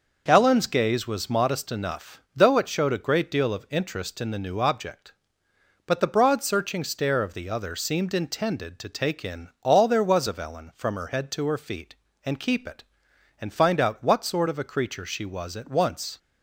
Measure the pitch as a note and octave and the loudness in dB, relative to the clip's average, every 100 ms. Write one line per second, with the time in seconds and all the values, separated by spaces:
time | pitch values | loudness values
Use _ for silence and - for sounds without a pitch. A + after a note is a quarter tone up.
0 | _ _ - E3+ B3+ B3 - C3+ A2 A#2+ | _ _ 6 8 8 4 2 2 2 0
1 | - G#2 - A2+ B2+ C#3 - A2 G2 D#2+ | -2 -6 0 2 2 -2 -6 -6 -4 -6
2 | - - _ C3 A3 C4+ - - C#3+ A#2 | -12 -20 _ 4 6 6 0 0 0 0
3 | - D#3 E3+ C#3 B2+ G2+ - D#3 F3+ F#2+ | 0 0 2 0 0 -2 -4 -4 -4 -6
4 | F2+ - A2+ G#2 F#2+ F#2+ B2+ C#3 E2 - | -8 -6 -6 -4 -4 0 0 0 -8 -14
5 | - _ _ _ _ _ _ _ - F3 | -20 _ _ _ _ _ _ _ -2 0
6 | E3+ G#3 C4 C#4 - G3+ G3 F#3+ D3+ - | 2 4 4 4 0 -2 -2 -6 -6 -2
7 | C#3 C3+ G2+ F2+ F2 A2+ F#2 E2+ - D#3 | 0 0 -2 -6 -6 -6 -6 -8 -2 -2
8 | F#3+ F#3 D#3+ - A3 D3+ E2+ F2 G#2 - | 0 -2 -4 -4 -4 -4 -8 -12 -14 -4
9 | C#3 D#3 G2 E2+ E2+ _ C3 E3 A3+ A#3 | -4 -2 -8 -10 -14 _ 4 6 6 2
10 | G3 F#3 A#2+ F#2 D#2 E2 D#2+ _ A#2 G2+ | 4 2 2 -6 -8 -10 -16 _ -4 -4
11 | E2+ C3 C#3 - D3 D3+ - F2+ - - | -4 -6 -6 -4 -4 -4 -6 -10 -10 -20
12 | _ _ C3+ C#3 - B3 - - _ _ | _ _ -6 -4 -2 -4 -4 -16 _ _
13 | _ _ _ _ G#2+ - E3 E3+ A#2 A2 | _ _ _ _ -10 2 2 4 0 0
14 | D3+ A3+ - F3 E3 D3 C#3+ - B2 - | 0 0 0 -2 -2 -2 -4 -4 -4 -6
15 | - - G2+ F#2 F2 G2 - C3 D#3+ D#2+ | -10 -8 -8 -8 -8 -10 -4 0 0 -2
16 | - - _ _ | -12 -12 _ _